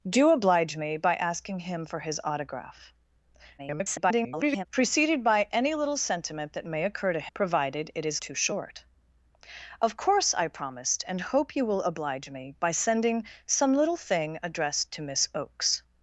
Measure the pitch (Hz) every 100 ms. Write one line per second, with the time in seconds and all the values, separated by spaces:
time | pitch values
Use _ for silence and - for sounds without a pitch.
0 | 185 214 302 320 202 175 165 151 151 156
1 | 180 170 170 170 - 185 175 170 160 160
2 | 160 147 151 147 139 131 - - - _
3 | _ _ _ _ - - 139 151 202 -
4 | 277 233 233 262 294 269 180 - 247 302
5 | 302 311 226 214 202 233 269 311 285 285
6 | - 180 - 156 151 160 165 160 190 -
7 | 190 160 - - 190 165 139 151 160 -
8 | 156 151 - 139 - 202 - - _ _
9 | _ _ _ _ - - - - 226 -
10 | - 403 - - 165 - 139 127 131 -
11 | - 185 180 262 - 285 233 196 180 160
12 | 147 135 147 135 131 - 175 160 - 226
13 | 226 233 226 - - - 277 269 311 339
14 | - 175 156 160 175 165 147 - - -
15 | 147 139 - 156 - - - - _ _